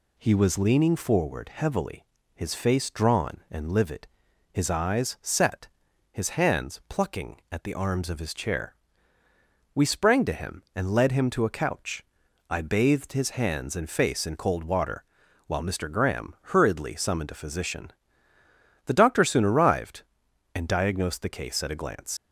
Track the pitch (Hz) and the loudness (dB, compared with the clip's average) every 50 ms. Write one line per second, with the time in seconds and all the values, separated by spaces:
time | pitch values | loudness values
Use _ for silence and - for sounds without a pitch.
0 | _ _ _ _ - 110 107 98 101 95 - 98 98 107 127 143 160 165 170 151 | _ _ _ _ 2 2 4 6 6 4 4 2 2 4 4 4 4 4 2 0
1 | - - 117 92 80 67 64 - - - - - 156 156 135 98 71 - - - | 2 2 2 2 2 -2 -8 -10 -12 -12 -8 -4 -4 -2 0 -2 -4 -4 -10 -14
2 | _ _ _ _ _ _ _ - 87 78 - - - 120 127 135 - - _ - | _ _ _ _ _ _ _ -8 -8 -6 -6 0 2 2 2 2 0 -4 _ 2
3 | 107 117 123 101 76 - - 82 _ _ - 78 76 80 92 107 107 78 71 - | 4 4 4 4 0 -2 -8 -14 _ _ -8 -6 -4 0 0 0 0 0 -4 -12
4 | - - _ _ _ _ _ _ _ _ _ 104 87 - 87 80 82 90 101 117 | -14 -20 _ _ _ _ _ _ _ _ _ -4 -2 0 0 0 0 0 0 -2
5 | 131 - - _ - - - - 180 123 - _ - _ _ _ _ _ _ _ | -2 -4 -8 _ -6 -4 0 2 2 0 0 _ -20 _ _ _ _ _ _ _
6 | _ _ _ - 98 - - - 175 170 104 73 64 69 - - _ _ - - | _ _ _ -6 -6 -4 0 2 2 2 2 0 -2 -6 -12 -16 _ _ -4 -4
7 | 196 - - 98 71 57 - _ _ _ 87 82 _ 98 - - 95 98 92 92 | -4 -4 -4 -10 -10 -10 -12 _ _ _ -10 -8 _ -8 -6 -4 -2 -2 -2 -2
8 | 87 85 85 76 80 78 - - - 113 95 65 57 - _ _ _ _ _ _ | -2 -4 -6 -8 -8 -10 -10 -8 -4 -4 -4 -4 -4 -8 _ _ _ _ _ _
9 | _ _ _ _ _ _ _ _ _ _ _ _ _ _ _ 135 147 - - - | _ _ _ _ _ _ _ _ _ _ _ _ _ _ _ 2 2 2 2 4
10 | - 214 240 269 214 101 82 - - 50 - 87 _ _ _ 95 92 92 101 117 | 4 6 6 6 4 0 -2 -4 -8 -12 -12 -14 _ _ _ -4 -2 2 4 4
11 | 127 127 127 139 131 127 - 123 113 110 - - 160 139 - - _ - - - | 4 4 4 2 0 0 0 0 -2 -2 0 -2 -4 -4 -4 -6 _ -12 -12 -12
12 | _ _ _ _ _ _ _ _ _ _ 85 85 80 76 104 104 120 139 147 135 | _ _ _ _ _ _ _ _ _ _ -4 -4 -2 0 2 2 4 4 2 2
13 | - _ - 135 131 - - 127 120 95 78 69 65 67 - 92 80 - - - | -2 _ -4 -4 -4 -2 -2 -2 0 0 0 -2 -4 -6 -6 -6 -6 -4 0 0
14 | 135 82 67 - - 82 78 - - 104 87 85 80 80 92 92 82 60 50 50 | 0 0 0 -4 -4 -6 -6 -2 -2 -2 -2 -2 -2 -2 0 0 0 -2 -4 -10
15 | _ _ _ _ _ _ _ _ _ - 80 73 80 92 90 - - 76 76 104 | _ _ _ _ _ _ _ _ _ -6 -6 -4 -2 -4 -4 -4 -6 -4 0 0
16 | 127 135 80 58 53 - - _ _ - - 190 170 110 87 78 76 58 - - | 0 2 0 -2 -8 -12 -16 _ _ 0 4 4 4 4 2 0 -6 -8 -6 -4
17 | - - 92 82 76 - - - - 76 71 90 87 - - - - - _ _ | -2 -2 -2 -2 -2 -6 -8 -10 -10 -6 -6 -4 -4 -6 -8 -10 -12 -16 _ _
18 | _ _ _ _ _ _ _ _ _ _ _ _ _ _ _ _ _ - 127 185 | _ _ _ _ _ _ _ _ _ _ _ _ _ _ _ _ _ 0 4 6
19 | 220 254 - - 180 - - 135 104 101 107 147 170 143 85 65 57 - - - | 6 6 6 2 2 4 4 4 4 4 4 4 4 4 4 2 -4 -12 -18 -20
20 | _ _ _ _ _ _ _ _ _ _ _ 90 85 80 92 87 92 101 98 92 | _ _ _ _ _ _ _ _ _ _ _ -8 -2 0 0 2 2 0 0 0
21 | 92 90 - - - 95 - - 76 62 - - 78 69 76 76 80 65 50 - | -2 -2 -2 -6 -8 -10 -8 -8 -10 -6 -6 -6 -6 -6 -6 -6 -8 -10 -10 -12
22 | - - - - _ _ | -10 -10 -10 -10 _ _